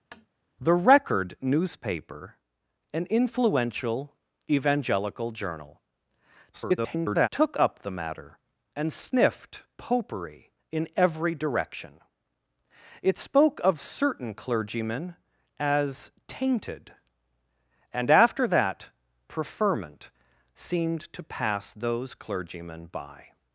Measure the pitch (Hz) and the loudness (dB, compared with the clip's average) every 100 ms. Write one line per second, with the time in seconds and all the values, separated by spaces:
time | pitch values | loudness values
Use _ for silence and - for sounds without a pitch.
0 | _ - _ _ _ _ 135 175 185 269 | _ -20 _ _ _ _ 2 4 8 8
1 | - 101 92 - 131 143 180 - 110 85 | 8 0 0 -4 0 0 0 -4 -6 -6
2 | - 76 92 _ _ _ _ _ _ 165 | -8 -14 -14 _ _ _ _ _ _ -6
3 | - 226 247 - 240 143 120 - 120 117 | 0 2 2 2 2 2 0 -2 -4 -4
4 | 143 _ _ _ - 147 143 147 127 98 | -8 _ _ _ -2 0 2 0 2 0
5 | 101 - 117 113 95 80 73 - _ _ | 0 -6 -8 -4 -6 -6 -12 -20 _ _
6 | _ _ _ - _ - - 180 117 160 | _ _ _ -20 _ -12 -2 -2 -2 -4
7 | 160 131 117 - 302 - 131 - 101 92 | 0 2 2 2 0 2 0 0 -8 -6
8 | 82 78 71 - _ _ _ - 156 - | -6 -8 -14 -20 _ _ _ -6 -6 -6
9 | - 254 160 - - - _ - - 247 | -2 2 2 2 -20 -20 _ -20 -2 -2
10 | - 104 82 73 _ _ _ 160 165 - | -2 -8 -8 -12 _ _ _ -4 -2 2
11 | 180 156 165 156 151 113 - - 73 73 | 2 2 -4 -2 0 0 -2 -8 -16 -20
12 | _ _ _ _ _ _ _ - - - | _ _ _ _ _ _ _ -20 -20 -2
13 | 185 185 - 277 302 302 185 160 - - | -2 -2 2 4 4 4 2 2 -8 0
14 | 277 - 120 104 - 117 107 117 110 117 | 0 0 -6 -6 0 0 0 -4 -2 -4
15 | 180 165 _ _ _ _ 147 147 147 131 | -6 -12 _ _ _ _ 0 0 0 -6
16 | - _ - - 262 247 - 78 - - | -14 _ -18 -4 -2 -2 -4 -12 -14 -20
17 | _ _ _ _ _ _ _ _ _ 123 | _ _ _ _ _ _ _ _ _ -4
18 | 123 160 233 - 233 170 101 - - _ | 6 8 6 4 2 2 2 -4 -16 _
19 | _ _ _ - 151 - 208 139 78 73 | _ _ _ -8 -6 -2 0 0 -4 -14
20 | - _ _ _ _ - - 175 165 165 | -20 _ _ _ _ -16 -4 -2 -2 -4
21 | - - 160 - 120 104 - 107 120 120 | -8 -14 -12 -4 -2 -2 -6 -6 -2 -2
22 | 127 - - 95 87 87 85 82 82 80 | -6 -12 -6 -6 -6 -10 -10 -12 -10 -10
23 | 71 71 - _ _ | -10 -16 -20 _ _